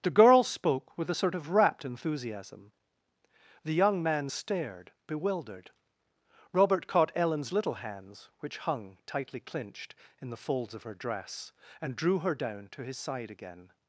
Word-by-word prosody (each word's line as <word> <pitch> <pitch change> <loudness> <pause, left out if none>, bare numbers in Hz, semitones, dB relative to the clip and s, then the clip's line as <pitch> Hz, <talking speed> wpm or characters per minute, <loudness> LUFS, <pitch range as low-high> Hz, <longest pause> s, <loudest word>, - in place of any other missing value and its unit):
The 180 - +2
girl 240 +7 +11
spoke 135 - -2
with 170 +1 -2
a - - -1
sort 185 +1 0
of 160 -4 -7
rapt 205 -4 +5
enthusiasm. 120 - -7 0.9
The 155 - -2
young 190 +2 +4
man 155 -4 0
stared, 135 - -5 0.2
bewildered. 155 - -5 0.8
Robert 195 0 +4
caught 170 -4 +4
Ellen's 160 -4 0
little 205 +1 0
hands, 100 -3 -12
which 150 - -8
hung, 105 - -5
tightly - - -6
clinched, - - -10 0.3
in 130 - -10
the 115 - -9
folds 120 -3 -4
of 110 - -12
her 110 -3 -11
dress, - - -7 0.3
and 130 -3 -6
drew 180 +4 +2
her 175 -1 -1
down 100 -6 -7
to 135 - -11
his 130 +1 -9
side 120 -5 -6
again. 90 -3 -15
145 Hz, 160 wpm, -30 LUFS, 110-175 Hz, 0.9 s, girl